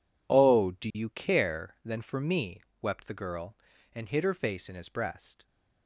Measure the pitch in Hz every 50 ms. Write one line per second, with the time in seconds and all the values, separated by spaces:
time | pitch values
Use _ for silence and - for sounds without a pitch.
0 | _ _ _ _ _ _ 131 135 139 135 123 113 98 92 92 _ - 110 - 107
1 | 113 113 _ - - - 196 156 107 87 78 80 85 - - _ _ 113 110 113
2 | 117 - - 131 139 156 185 175 117 90 92 - _ _ _ _ - 104 95 -
3 | - - 104 - 104 90 87 85 85 98 - _ _ _ _ _ _ _ _ 120
4 | 113 98 139 151 170 190 180 - - 110 98 90 - - 92 90 85 - _ 117
5 | 113 92 - - - - - _ _ _ _ _ _ _ _ _ _